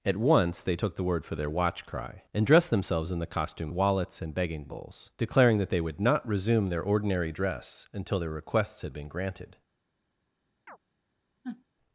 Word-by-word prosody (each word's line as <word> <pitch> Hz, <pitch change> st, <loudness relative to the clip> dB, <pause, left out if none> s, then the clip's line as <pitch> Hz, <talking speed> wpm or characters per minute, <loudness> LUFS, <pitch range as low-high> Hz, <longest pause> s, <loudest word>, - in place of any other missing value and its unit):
At 100 Hz, -2 st, +1 dB
once 110 Hz, -, +4 dB
they 90 Hz, -, -1 dB
took 85 Hz, +1 st, -2 dB
the 95 Hz, -, -3 dB
word 85 Hz, -4 st, -1 dB
for -, -, -6 dB
their 75 Hz, -1 st, -3 dB
watch 85 Hz, +2 st, -1 dB
cry -, -, -9 dB
and 105 Hz, +1 st, +2 dB
dressed 170 Hz, +3 st, +7 dB
themselves 90 Hz, -5 st, 0 dB
in 85 Hz, -, -2 dB
the 85 Hz, -, -3 dB
costume 80 Hz, 0 st, -5 dB
wallets 95 Hz, 0 st, 0 dB
and 80 Hz, -, -6 dB
begging 80 Hz, -4 st, -3 dB
bowls, -, -, -13 dB
declaring 120 Hz, -5 st, +5 dB
that 100 Hz, -1 st, -1 dB
they 90 Hz, -, +1 dB
would 80 Hz, 0 st, -5 dB
not 115 Hz, +4 st, +3 dB
resume 105 Hz, 0 st, +2 dB
their 85 Hz, -2 st, -2 dB
ordinary 100 Hz, -5 st, 0 dB
dress -, -, -5 dB
until 95 Hz, 0 st, -3 dB
their 85 Hz, -2 st, -4 dB
requests 80 Hz, -1 st, -2 dB
had -, -, -7 dB
been 75 Hz, 0 st, -11 dB
granted. 95 Hz, +3 st, -7 dB
90 Hz, 175 wpm, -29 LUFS, 80-100 Hz, -, dressed